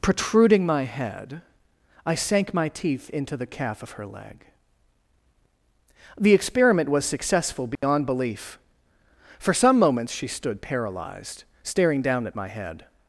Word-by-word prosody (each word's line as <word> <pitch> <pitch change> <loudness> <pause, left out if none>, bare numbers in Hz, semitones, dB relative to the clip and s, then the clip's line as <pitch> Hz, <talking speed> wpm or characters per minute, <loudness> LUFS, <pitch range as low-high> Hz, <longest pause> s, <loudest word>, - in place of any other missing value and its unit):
Protruding 215 +1 +4
my 150 -5 0
head, 130 - -9 0.7
I 165 - +1
sank 200 +3 0
my 165 -2 0
teeth 150 -6 -5
into 145 0 -6
the 125 - -7
calf 105 -2 -8
of - - -14
her 105 -1 -13
leg. 100 0 -18 1.7
The 205 0 +6
experiment 195 - +4
was 145 0 +1
successful 145 -3 -1
beyond 140 +2 -1
belief. 125 -5 -5 0.8
For 190 - +1
some 255 +6 +6
moments 125 - +2
she - - -6
stood 100 - -6
paralyzed, 105 - -8 0.2
staring 165 -7 +1
down 130 -3 -1
at 110 - -10
my 100 -2 -7
head. 95 -6 -12
145 Hz, 140 wpm, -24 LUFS, 120-185 Hz, 1.7 s, The